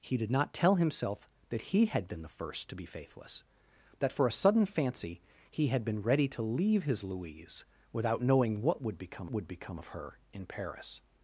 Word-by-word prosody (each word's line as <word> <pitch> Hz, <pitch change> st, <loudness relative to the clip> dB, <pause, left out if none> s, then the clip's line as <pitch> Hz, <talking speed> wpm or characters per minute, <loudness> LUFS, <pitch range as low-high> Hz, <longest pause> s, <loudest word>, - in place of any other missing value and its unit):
He 130 Hz, -, -2 dB
did 115 Hz, -1 st, -3 dB
not 140 Hz, +3 st, +2 dB
tell 185 Hz, +3 st, +6 dB
himself 155 Hz, -, 0 dB, 0.2 s
that 115 Hz, -2 st, -3 dB
he 205 Hz, -, +4 dB
had 100 Hz, -, -2 dB
been 80 Hz, -2 st, -9 dB
the -, -, -12 dB
first -, -, -4 dB
to -, -, -9 dB
be -, -, -10 dB
faithless; -, -, -7 dB, 0.6 s
that 135 Hz, -2 st, +1 dB
for 140 Hz, -, +3 dB
a 125 Hz, -, +2 dB
sudden 205 Hz, -, +6 dB
fancy 130 Hz, -, -1 dB, 0.3 s
he 150 Hz, -2 st, 0 dB
had 130 Hz, -4 st, 0 dB
been 110 Hz, -2 st, -2 dB
ready 135 Hz, +7 st, +4 dB
to 125 Hz, -, -6 dB
leave 180 Hz, -, +2 dB
his 125 Hz, -8 st, 0 dB
Louise 85 Hz, -4 st, -7 dB, 0.3 s
without 115 Hz, 0 st, 0 dB
knowing 125 Hz, -5 st, +4 dB
what 155 Hz, +4 st, +1 dB
would 110 Hz, -7 st, -4 dB
become 90 Hz, 0 st, -11 dB
would 105 Hz, -6 st, -4 dB
become -, -, -10 dB
of -, -, -14 dB
her -, -, -11 dB
in 95 Hz, -2 st, -11 dB
Paris. 60 Hz, -, -6 dB
120 Hz, 205 wpm, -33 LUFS, 100-145 Hz, 0.6 s, tell